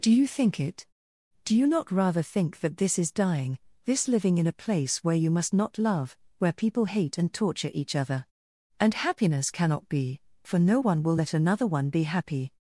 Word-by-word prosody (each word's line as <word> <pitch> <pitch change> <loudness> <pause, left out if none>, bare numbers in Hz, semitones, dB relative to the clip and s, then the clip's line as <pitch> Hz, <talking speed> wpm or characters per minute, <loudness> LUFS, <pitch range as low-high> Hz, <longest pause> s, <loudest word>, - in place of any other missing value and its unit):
Do 225 - +3
you 250 +5 +7
think 260 - 0
it? 150 +4 -6 0.6
Do 220 - +2
you 255 +5 +5
not 320 -6 +1
rather 185 -3 +2
think 170 -1 -3
that 165 0 -3
this 195 -2 +2
is 170 -4 0
dying, 145 -11 -1 0.3
this 255 +2 +1
living 200 -8 +2
in 165 - +2
a - - +1
place 165 - -2
where 165 -1 +2
you 160 0 +2
must 170 +3 0
not 210 +3 +1
love, 200 - -1 0.2
where 180 -3 +2
people 225 +5 0
hate 195 -6 -2
and 175 -1 0
torture 165 -8 -2
each 145 0 -4
other, 135 -1 -2 0.5
and 215 +1 +4
happiness 195 - +1
cannot 170 +1 -1
be, 135 -2 -3 0.2
for 190 - -2
no 185 +9 +5
one 200 - +2
will 165 +1 +1
let 160 -2 -1
another 180 +9 +2
one 145 -9 0
be 165 +2 +1
happy 155 -5 -3
175 Hz, 205 wpm, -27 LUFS, 155-210 Hz, 0.6 s, you